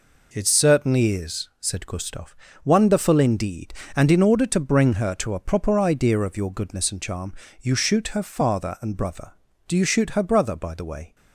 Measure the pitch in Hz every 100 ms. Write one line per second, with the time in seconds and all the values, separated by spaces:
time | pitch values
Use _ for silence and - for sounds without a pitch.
0 | _ _ _ 107 101 - 147 147 135 131
1 | 113 95 80 - - _ - 92 - 87
2 | - - - - - - 135 180 214 190
3 | - 156 131 110 104 85 - - - -
4 | 143 175 196 226 262 190 135 139 135 101
5 | 107 92 117 95 - 202 - 208 190 143
6 | 123 107 101 104 95 95 98 95 - 95
7 | - 90 95 - - - 120 131 - 214
8 | 214 208 190 - 131 98 92 - 110 98
9 | 95 - - _ _ _ - 175 185 -
10 | 214 202 190 220 113 80 82 82 82 76
11 | 78 _ _